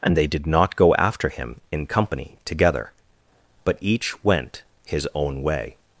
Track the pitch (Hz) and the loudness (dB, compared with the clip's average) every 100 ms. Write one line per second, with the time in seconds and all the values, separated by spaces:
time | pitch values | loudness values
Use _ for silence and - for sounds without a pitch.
0 | 92 80 76 76 76 82 92 - 87 - | 2 2 0 -2 0 2 2 4 4 6
1 | 95 - - - 60 - _ 76 73 110 | 0 -2 -6 -6 -10 -12 _ -8 -2 -2
2 | 107 65 - - - 78 87 67 53 _ | -2 -4 -10 -14 -10 2 2 2 -8 _
3 | _ _ _ _ _ _ - - 98 117 | _ _ _ _ _ _ -4 -2 0 -2
4 | - - 101 87 62 - _ _ - 78 | -2 -2 0 2 -2 -16 _ _ -6 -4
5 | 71 76 73 67 73 73 55 - _ _ | -4 -2 -4 -2 -2 -2 -6 -14 _ _